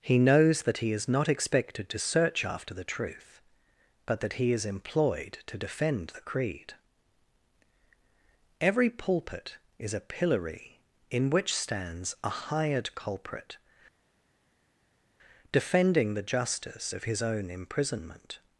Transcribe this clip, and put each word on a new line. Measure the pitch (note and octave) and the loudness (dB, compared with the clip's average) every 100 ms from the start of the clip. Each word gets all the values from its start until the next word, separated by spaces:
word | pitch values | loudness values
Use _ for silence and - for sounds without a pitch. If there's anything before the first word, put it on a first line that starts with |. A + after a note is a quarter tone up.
He | - B2+ | 6 6
knows | B2+ D3 D#3+ D#3 | 8 8 8 4
that | - - | 0 0
he | A2+ | -2
is | G#2+ A#2 | -2 0
not | B2 D3+ | 0 2
expected | C#3+ - C3+ - - G2+ | 0 2 2 0 -10 -8
to | A2+ | -6
search | - D#3+ E3 - | 0 2 2 0
after | F#2 - - | -6 -8 -10
the | F#2 | -12
truth, | - - G2+ - - - _ _ _ _ _ _ | -10 -6 -6 -8 -20 -20 _ _ _ _ _ _
but | - A2+ | -4 -2
that | G#2 | -2
he | - B2 | 0 0
is | A#2+ | 0
employed | G#2 F#2+ - D#3 D3 D2+ - - - | -2 -6 -2 2 2 0 -8 -14 -12
to | G2 | -10
defend | - - D#3 B2 D#2+ | -8 -2 -2 -2 -6
the | - | -12
creed. | - B2+ A#2+ C#2+ - - _ _ _ _ _ _ _ _ _ _ _ _ _ _ _ _ _ _ | -6 -4 -4 -6 -16 -20 _ _ _ _ _ _ _ _ _ _ _ _ _ _ _ _ _ _
Every | E3+ A3 A#3+ | 2 4 2
pulpit | A#3+ - F3+ - F#2 - - _ _ | 0 0 0 -2 -12 -12 -18 _ _
is | A2 | -6
a | G2+ | -6
pillory | _ - F3 A2+ E2 D#2+ - _ _ _ _ | _ -2 2 2 0 -10 -16 _ _ _ _
in | B2 C3+ | 0 2
which | E3+ G3 | 2 0
stands | - - G#2 F2+ E2+ F#2 - | -4 -2 -4 -4 -6 -8 -6
a | G#2+ | -6
hired | - - D3+ D#3 C3+ - | -6 -4 0 0 0 -4
culprit, | - - G2 - - - - _ _ - _ _ _ _ _ _ _ _ _ _ _ _ _ - - _ | -8 -8 -8 -8 -12 -12 -20 _ _ -20 _ _ _ _ _ _ _ _ _ _ _ _ _ -20 -20 _
defending | C#3 - F3+ F#3 E3 A2 | 0 4 4 6 4 2
the | G#2 | -2
justice | G2+ B2+ A#2+ - - - - | -2 -2 -2 -4 -8 -10 -8
of | - | -6
his | A2+ G#2+ | -4 -2
own | A2+ A2 F#2 | 0 -2 -4
imprisonment. | F#2 F2+ - C#3+ G#2+ E2 D#2+ _ - _ | -8 -6 -2 -2 -4 -8 -16 _ -20 _